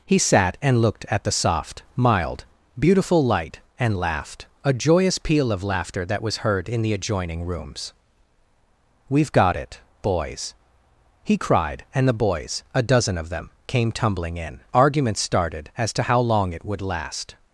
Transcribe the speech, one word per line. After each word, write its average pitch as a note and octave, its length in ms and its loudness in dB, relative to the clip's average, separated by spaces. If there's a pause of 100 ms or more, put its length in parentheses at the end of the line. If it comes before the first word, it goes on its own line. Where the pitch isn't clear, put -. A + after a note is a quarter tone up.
He F#3+ 120 4
sat G2 440 4
and B2+ 200 4
looked A2+ 280 0
at G#2+ 140 -2
the G#2 80 -2
soft, - 520 -2 (120)
mild, A#2+ 500 0 (320)
beautiful F3 460 4
light F2+ 380 0 (180)
and A2 200 0
laughed E2 460 -4 (180)
a C#3 100 2
joyous E3 440 2
peal C#3+ 340 0
of F#2+ 120 -2
laughter F#2+ 420 -4
that G2+ 160 -4
was G#2+ 160 -4
heard G2 320 -2
in A#2 120 -2
the A2 120 0
adjoining F2+ 520 -4
rooms. E2 480 -8 (1160)
"We've C#3+ 220 2
got F#2 240 4
it, - 260 -12 (200)
boys!" E2+ 520 -4 (720)
he G#3+ 140 2
cried, D#2 560 -2
and C3 140 2
the A#2 140 0
boys, F#2 420 -2 (100)
a C3 80 0
dozen A#2 360 2
of E2 120 -8
them, E2 220 -8 (160)
came A#2 240 0
tumbling F2 480 -2
in. D#2 340 -10
Arguments C3+ 480 4
started E2 580 -2
as A#2 160 -2
to B2 100 -2
how B2 180 2
long A2 340 2
it E2 120 -12
would G2 160 -6
last. - 540 -8 (180)